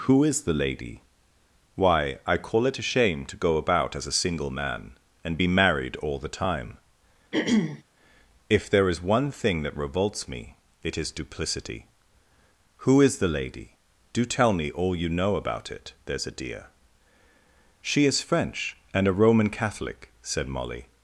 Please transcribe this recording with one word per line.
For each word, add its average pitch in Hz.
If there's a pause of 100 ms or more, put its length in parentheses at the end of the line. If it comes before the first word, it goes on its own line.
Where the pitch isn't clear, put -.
"Who 135
is 151
the 85
lady? 65 (720)
Why, 80
I 87
call 113
it 135
a 107
shame 92
to -
go 82
about 78
as 71
a -
single 80
man, 64 (320)
and 82
be 90
married 87
all 71
the 76
time! 78 (1700)
If 104
there 98
is 87
one 135
thing 92
that 71
revolts 76
me, 64 (260)
it 82
is 80
duplicity. - (920)
Who 135
is 139
the 95
lady? 64 (380)
Do 117
tell 117
me 78
all 92
you 85
know 90
about 60
it, - (140)
there's 71
a -
dear." 58 (1120)
"She 143
is -
French, - (160)
and 98
a 95
Roman 107
Catholic," - (140)
said 69
Molly 62 (160)